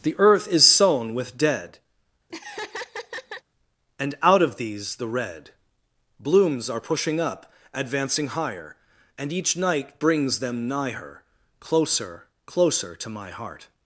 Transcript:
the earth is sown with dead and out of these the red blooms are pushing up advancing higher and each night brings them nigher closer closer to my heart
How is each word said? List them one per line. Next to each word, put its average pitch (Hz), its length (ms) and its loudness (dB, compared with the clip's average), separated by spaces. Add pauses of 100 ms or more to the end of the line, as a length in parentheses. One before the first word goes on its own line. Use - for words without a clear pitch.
the 151 140 0
earth 202 300 6
is 165 200 6
sown 131 460 4
with 123 240 -6
dead 120 400 0 (2250)
and 139 240 -4
out 180 200 6
of 135 140 0
these 104 400 -8
the 120 120 -8
red 104 420 -6 (720)
blooms 143 480 2
are 113 120 -4
pushing 160 420 -2
up 127 280 -6 (220)
advancing 135 560 -4
higher 113 480 -8 (400)
and 143 160 -6
each 170 240 -2
night 170 420 -2
brings 147 420 2
them 120 280 -4
nigher 123 540 -6 (380)
closer 120 640 -2 (200)
closer 143 500 0
to - 120 -10
my 104 220 -10
heart 92 380 -14 (180)